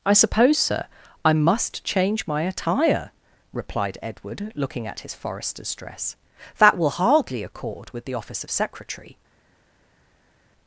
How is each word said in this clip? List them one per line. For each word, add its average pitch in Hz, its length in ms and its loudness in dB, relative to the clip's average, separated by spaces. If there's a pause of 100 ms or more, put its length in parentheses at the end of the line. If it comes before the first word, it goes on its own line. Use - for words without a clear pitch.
"I 202 100 4
suppose, 254 440 6
sir, - 280 -2 (380)
I 156 100 6
must 156 500 2
change 202 420 0
my 151 180 -2
attire?" 185 680 0 (420)
replied 107 480 -4
Edward, 117 540 -8
looking 131 320 -2
at - 140 -8
his - 120 -10
forester's - 640 -8
dress; - 400 -10 (420)
"that 208 180 6
will 165 140 2
hardly 180 540 2
accord 95 480 -10
with 120 140 -10
the 127 100 -6
office - 280 -8
of - 80 -10
secretary." - 680 -6 (1500)